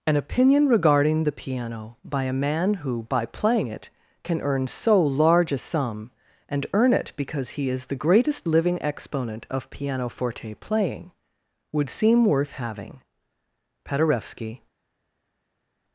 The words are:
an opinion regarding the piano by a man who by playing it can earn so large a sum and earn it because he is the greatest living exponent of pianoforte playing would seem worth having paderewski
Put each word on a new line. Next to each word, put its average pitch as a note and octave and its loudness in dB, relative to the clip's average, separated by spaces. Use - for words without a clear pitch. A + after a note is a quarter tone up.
an D3+ 2
opinion C4 4
regarding D#3 4
the D3 2
piano A#2 -8
by C3+ -4
a C3 -2
man D#3 0
who C3 -4
by A#2 -2
playing G#3+ 0
it - -12
can E3 -2
earn C3+ 0
so G#3 2
large D#3+ 4
a C3+ -2
sum A#2 -4
and C#3+ -2
earn A#3+ 4
it - 0
because C#3 -4
he C#3 -2
is B2+ -4
the C#3 -4
greatest F#3+ 2
living E3 2
exponent B2+ -6
of C3+ -6
pianoforte B2 -6
playing A#2+ -4
would D3 0
seem A#3 4
worth D3 0
having A2+ -10
paderewski B2+ -4